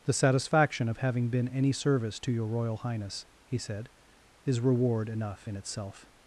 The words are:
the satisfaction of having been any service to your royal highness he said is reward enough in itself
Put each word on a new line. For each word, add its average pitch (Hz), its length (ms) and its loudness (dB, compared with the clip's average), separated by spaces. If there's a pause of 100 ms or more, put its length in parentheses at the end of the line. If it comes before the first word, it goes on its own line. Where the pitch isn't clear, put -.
the 135 80 2
satisfaction 135 760 4
of 113 80 -4
having 123 320 0
been 123 180 0
any 135 240 2
service 123 500 0
to 127 100 -2
your 113 160 0
royal 113 300 -2
highness 107 480 -6 (200)
he 127 120 -4
said 110 320 -8 (560)
is 127 140 2
reward 120 500 2
enough 110 400 -6
in 104 100 -8
itself 98 500 -10 (200)